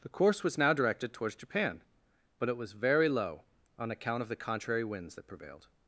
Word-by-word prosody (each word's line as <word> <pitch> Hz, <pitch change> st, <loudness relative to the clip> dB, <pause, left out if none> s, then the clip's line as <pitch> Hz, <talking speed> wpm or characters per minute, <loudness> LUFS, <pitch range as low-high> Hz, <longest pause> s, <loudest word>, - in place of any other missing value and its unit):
The -, -, -13 dB
course 200 Hz, +2 st, +4 dB
was 175 Hz, -4 st, 0 dB
now 145 Hz, +1 st, +7 dB
directed 125 Hz, -4 st, 0 dB
towards 110 Hz, -3 st, -4 dB
Japan, -, -, -2 dB, 0.6 s
but 120 Hz, -, -1 dB
it 125 Hz, -, -1 dB
was 115 Hz, -4 st, -9 dB
very 140 Hz, +9 st, +5 dB
low, 130 Hz, -5 st, -2 dB, 0.4 s
on 115 Hz, -1 st, -4 dB
account 115 Hz, +1 st, -3 dB
of 120 Hz, -, -7 dB
the 115 Hz, -, -3 dB
contrary 115 Hz, +1 st, -2 dB
winds 100 Hz, -7 st, -8 dB
that -, -, -17 dB
prevailed. -, -, -16 dB
120 Hz, 205 wpm, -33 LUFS, 110-140 Hz, 0.6 s, now